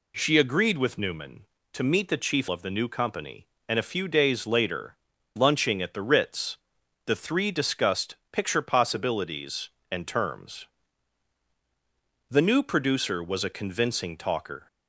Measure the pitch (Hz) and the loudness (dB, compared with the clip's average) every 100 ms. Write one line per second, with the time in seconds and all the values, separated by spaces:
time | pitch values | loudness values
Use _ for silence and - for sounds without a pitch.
0 | _ - - 156 131 147 226 160 127 - | _ -6 4 4 4 2 2 2 0 0
1 | 98 80 69 58 _ _ _ - 131 180 | -6 -6 -12 -16 _ _ _ -2 2 2
2 | 196 151 - 139 131 90 98 98 120 - | 0 -4 0 -2 -2 -4 -2 -2 -2 -2
3 | 120 82 71 53 _ _ - 113 - 180 | -4 -4 -12 -16 _ _ -2 -2 0 -6
4 | 190 151 143 120 107 117 104 78 53 _ | 0 4 4 2 0 2 2 -4 -10 _
5 | _ _ _ 107 131 147 - 101 87 - | _ _ _ 2 4 4 0 0 -4 -6
6 | 104 139 - - - - _ _ _ _ | 2 2 2 -6 -8 -10 _ _ _ _
7 | - 110 - 170 208 165 135 - 110 92 | -4 -4 -2 -2 -2 -2 -2 2 2 2
8 | - - _ - 196 156 139 127 120 110 | -4 -10 _ -4 0 -2 2 2 2 0
9 | 123 110 85 73 71 - - _ _ 92 | -2 -2 -2 -6 -8 -10 -10 _ _ -6
10 | 82 123 92 55 50 - - _ _ _ | -2 -2 -2 -4 -12 -16 -18 _ _ _
11 | _ _ _ _ _ _ _ _ _ _ | _ _ _ _ _ _ _ _ _ _
12 | _ _ _ 135 175 262 285 160 135 135 | _ _ _ 4 6 4 2 0 2 0
13 | - 90 85 95 95 - 98 92 120 117 | 0 -4 -2 -2 -2 -4 -6 0 0 0
14 | 90 80 - 80 - 71 _ _ | -6 -6 -2 -2 -4 -14 _ _